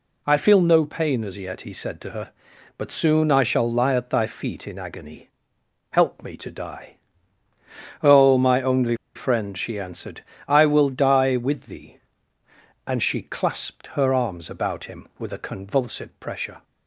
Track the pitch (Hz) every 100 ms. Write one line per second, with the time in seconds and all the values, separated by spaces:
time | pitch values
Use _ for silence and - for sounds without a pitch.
0 | _ _ - 147 - 202 170 165 147 -
1 | 156 123 107 95 92 95 107 98 117 85
2 | 98 107 104 _ _ - - - - -
3 | 165 156 156 135 127 131 120 117 131 127
4 | - 127 110 - 135 87 - 95 92 85
5 | 76 78 - _ _ _ _ _ _ -
6 | 170 - 98 82 - 85 87 73 - _
7 | _ _ _ _ _ _ _ - - -
8 | 147 143 139 131 127 127 131 131 120 117
9 | _ - - 117 101 98 - 104 92 87
10 | 104 85 _ - - 147 156 147 143 131
11 | 135 135 135 127 120 151 - 80 76 _
12 | _ _ _ _ _ _ _ _ - 127
13 | - 120 - - 180 - - _ - -
14 | 135 131 117 90 82 90 101 87 - 82
15 | - _ 113 98 - 101 101 143 120 -
16 | 110 _ - 98 - 92 _ _